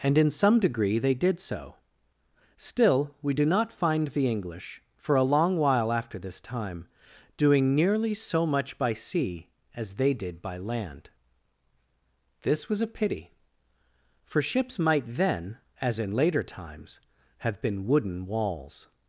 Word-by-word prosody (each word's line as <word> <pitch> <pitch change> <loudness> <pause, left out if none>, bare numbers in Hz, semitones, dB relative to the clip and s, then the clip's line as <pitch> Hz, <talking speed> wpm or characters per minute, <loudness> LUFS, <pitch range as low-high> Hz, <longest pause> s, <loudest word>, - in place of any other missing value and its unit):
And 140 +1 +3
in 155 -1 +6
some 205 - +5
degree 115 - +1
they 135 +2 +3
did 180 +7 +1
so; - - -7 0.8
still 145 - +2
we 145 -2 0
do 145 +2 +2
not 200 +9 +2
find 155 -3 0
the 140 -2 0
English, 90 -6 -6 0.2
for 145 - 0
a 130 - +5
long 155 +7 +3
while 130 -7 +3
after 115 -2 -3
this 95 0 -8
time, 100 -8 -7 0.5
doing 140 -2 +5
nearly 210 +7 +2
so 165 -6 0
much 140 -3 -2
by 125 -4 +1
sea 110 - -3 0.3
as 110 -5 -7
they 135 +5 +3
did 90 -8 -8
by 90 -1 -7
land. 100 -7 -7 1.3
This 150 0 0
was 215 0 -1
a 230 - +1
pity; 205 - -4 0.9
for 150 - 0
ships 255 - -1
might 160 -4 +3
then, 115 - -2 0.2
as 120 -3 0
in 100 -2 -3
later 150 +5 +2
times, 80 -3 -12 0.4
have 110 -4 -4
been 100 -5 -3
wooden 100 -10 +1
walls. 95 -9 -5
135 Hz, 150 wpm, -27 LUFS, 100-155 Hz, 1.3 s, in